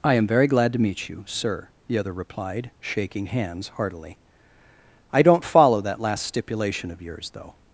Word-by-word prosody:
"I 130 - +4
am 110 -3 +3
very 125 +6 +4
glad 120 -3 +3
to 125 - -2
meet 105 -5 -1
you, - - -13
sir," - - -4 0.2
the 115 - -1
other 95 -3 -5
replied, 95 +6 -9
shaking 100 -1 -5
hands 100 -5 -5
heartily. 85 -7 -7 0.9
"I 135 - +7
don't 170 +1 +7
follow 120 -10 +6
that 100 +1 -5
last 110 -2 -3
stipulation 110 -6 -4
of 85 +1 -14
yours, 85 -2 -11
though." - - -17
105 Hz, 180 wpm, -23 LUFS, 95-120 Hz, 0.9 s, I